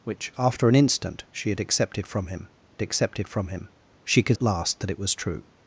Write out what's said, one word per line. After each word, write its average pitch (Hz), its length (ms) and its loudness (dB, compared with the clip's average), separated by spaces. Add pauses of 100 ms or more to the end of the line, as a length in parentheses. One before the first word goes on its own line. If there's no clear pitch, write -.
Which, - 340 -8
after 127 300 2
an 117 80 8
instant, - 560 2
she - 180 -6
had 98 100 -2
accepted - 480 -2
from 95 200 -4
him 87 220 -10 (320)
accepted - 480 -2
from 98 200 -4
him; 90 220 -10 (340)
she - 180 4
could 110 160 2
at 110 100 2
last 95 380 -2
that 98 100 -4
it - 80 -6
was 98 160 -4
true. 85 300 -6 (220)